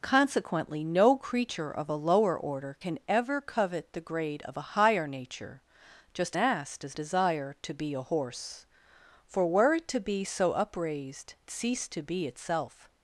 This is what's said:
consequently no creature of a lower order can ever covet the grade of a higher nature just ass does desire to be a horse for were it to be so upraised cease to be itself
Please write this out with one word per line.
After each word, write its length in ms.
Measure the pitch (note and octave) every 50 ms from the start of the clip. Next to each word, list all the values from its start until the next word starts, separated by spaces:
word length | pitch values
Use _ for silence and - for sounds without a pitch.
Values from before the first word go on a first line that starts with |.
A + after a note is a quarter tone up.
consequently 800 | - - C4+ C4+ C#4+ C#4 - A#3 - - F#3 D#3+ - - D3+ D3+ D#3
no 320 | D#3+ E3 F3+ G3+ B3 C4+
creature 560 | B3+ - - - A#3+ A#3+ - - - D#3 C#3+
of 160 | - - D3+
a 80 | D#3 D3+
lower 420 | D3+ D3 E3 F3 G#3 A3 F#3 D#3
order 400 | - - C#3+ C#3+ C3+ C#3 C#3 C#3+ _
can 200 | - F#3 D#3+ - _ -
ever 320 | G3 A3+ A#3+ B3 C#4+ C#4+
covet 520 | C#4 - - A#3 G#3 F3+ F3+ D#3+ - _ -
the 80 | E3+
grade 420 | D#3+ - E3 E3 D#3+ D3+ D3 D3 -
of 140 | - B2+
a 40 | D3+
higher 460 | C#3+ - - G#3 G#3 A3 A3 F3+ D#3
nature 540 | C#3+ C3+ C3 B2+ - - - G#2+ - - C3+ _ _ _ - - - - - _ _ _
just 240 | - F3+ - -
ass 420 | E3+ A3 C4 A#3 D#3+ C#3+ - - -
does 180 | - C#3 -
desire 600 | - D3+ D#3 - F#3 F#3+ F3+ D#3+ D3+ C#3 C#3 C3+ _
to 100 | - -
be 220 | D3 C#3+ D3+ D3+ C#3+
a 80 | C3
horse 640 | C3 - E3+ D#3 C3+ A#2+ - - - - - - - _ _ _ _ _ - - - - - - _
for 220 | _ - G3 F3+
were 280 | E3+ E3+ G3 A3+ C#4+ D#4+
it 140 | E4 E4 -
to 120 | - B3
be 240 | G3 G#3 G3+ G3 G3
so 280 | - - - F#3+ F3
upraised 840 | - - G#3 - - F#3 E3+ D#3+ D3+ C#3+ C#3 C3+ C#3 - - - - _ _ -
cease 360 | - - - A#3+ B3+ B3 - -
to 140 | - E3+
be 240 | D3+ C#3+ E3+ F#3 E3
itself 640 | B2+ - - - - E3+ D#3+ C#3 A#2 - - - - _ _